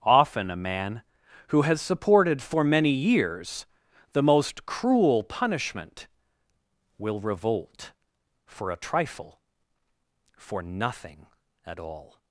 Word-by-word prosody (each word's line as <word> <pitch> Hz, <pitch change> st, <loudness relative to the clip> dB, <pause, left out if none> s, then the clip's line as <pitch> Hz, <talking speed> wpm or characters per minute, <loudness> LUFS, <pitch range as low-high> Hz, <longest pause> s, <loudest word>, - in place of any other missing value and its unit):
Often 105 Hz, -9 st, +5 dB
a 90 Hz, -, -6 dB
man 95 Hz, +5 st, -6 dB, 0.5 s
who 150 Hz, -, +5 dB
has 160 Hz, +1 st, +1 dB
supported 185 Hz, -5 st, +4 dB
for 155 Hz, +7 st, -1 dB
many 155 Hz, +1 st, +4 dB
years 145 Hz, -, 0 dB, 0.5 s
the 140 Hz, -, +2 dB
most 145 Hz, -1 st, +3 dB
cruel 235 Hz, -, +3 dB
punishment, 190 Hz, -, -5 dB, 0.9 s
will 105 Hz, 0 st, -5 dB
revolt 110 Hz, +1 st, -5 dB, 0.5 s
for -, -, -9 dB
a -, -, -4 dB
trifle, -, -, -5 dB, 1.0 s
for 100 Hz, -3 st, -9 dB
nothing 95 Hz, +8 st, -8 dB, 0.4 s
at -, -, -13 dB
all. 80 Hz, -2 st, -14 dB
130 Hz, 105 wpm, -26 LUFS, 105-155 Hz, 1.0 s, Often